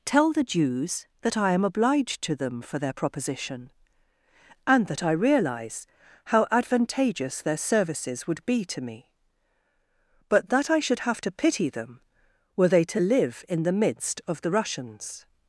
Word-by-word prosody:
Tell 300 +4 +4
the 310 -1 +2
Jews 155 - -1
that 230 -1 -1
I 200 -3 +3
am 180 +2 +2
obliged 240 +7 +1
to 155 - -1
them 125 -3 -6
for 150 - -7
their 140 -2 -4
proposition, 135 -3 -6 0.9
and 260 -8 +5
that 155 +2 -5
I 160 - +2
realize 145 - +1 0.4
how 220 -1 +4
advantageous 240 - 0
their 155 -1 -2
services 155 - -1
would 165 -2 -4
be 245 -3 0
to - - -7
me, 120 0 -12 1.2
but - - +3
that 270 +5 +2
I 320 -1 +5
should 250 -5 0
have 235 -3 -2
to 200 - -4
pity 230 - +1
them 120 +2 -11 0.5
were 185 -1 +5
they 175 -2 +6
to - - -3
live 180 - +1
in 170 -3 -2
the 175 - +1
midst 215 +4 -1
of 170 -4 -5
the 175 - -2
Russians. 130 - -4
180 Hz, 165 wpm, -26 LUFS, -, 1.2 s, they